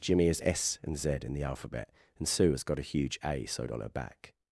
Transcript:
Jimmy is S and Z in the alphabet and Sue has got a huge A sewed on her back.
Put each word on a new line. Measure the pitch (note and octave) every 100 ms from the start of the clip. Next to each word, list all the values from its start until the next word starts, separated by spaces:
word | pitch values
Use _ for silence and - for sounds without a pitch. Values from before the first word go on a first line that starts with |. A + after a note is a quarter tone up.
Jimmy | - F2 E2+
is | D#2+
S | - F2 - -
and | - D2
Z | D2+ C#2
in | A#1+
the | C#2+
alphabet | C#2 C2+ G#1+ A1+ - _ _ _
and | D#2+
Sue | - F2+
has | C2+
got | - C#2+
a |
huge | C#2+ D#2 C2+ -
A | D2 C#2+ A1+
sewed | - A#1+
on | A1+
her | A1
back. | - A#1+ - - _ _